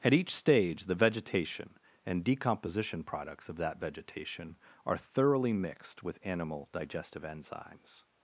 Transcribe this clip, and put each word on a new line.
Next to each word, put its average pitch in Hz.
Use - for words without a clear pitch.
At 123
each 175
stage 98
the 92
vegetation 107
and 90
decomposition 107
products 73
of 80
that 80
vegetation 80
are 92
thoroughly 135
mixed 92
with 85
animal 80
digestive 80
enzymes. -